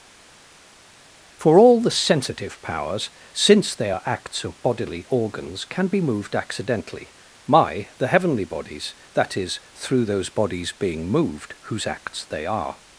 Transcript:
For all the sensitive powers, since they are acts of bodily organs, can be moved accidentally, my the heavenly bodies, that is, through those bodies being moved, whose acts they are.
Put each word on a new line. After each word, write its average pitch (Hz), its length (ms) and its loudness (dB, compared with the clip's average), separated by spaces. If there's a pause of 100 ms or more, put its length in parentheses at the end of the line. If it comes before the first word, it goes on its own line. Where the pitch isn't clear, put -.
(1400)
For 165 220 8
all 240 200 10
the 226 120 2
sensitive - 680 -2
powers, 80 500 -6 (200)
since - 440 4
they 104 160 -2
are 92 160 -4
acts - 400 -6
of 90 160 -10
bodily 98 480 -4
organs, 101 560 -4
can 185 220 -2
be 196 120 0
moved 110 340 -2
accidentally, - 800 -6 (340)
my 104 520 2
the 131 100 -2
heavenly 151 380 2
bodies, 76 500 -10 (200)
that - 220 -2
is, 92 220 -6 (160)
through 123 300 -2
those 101 260 -2
bodies 87 420 -4
being 82 360 -4
moved, 104 540 -4
whose - 260 -6
acts - 360 -10
they 80 220 -8
are. 87 320 -6 (200)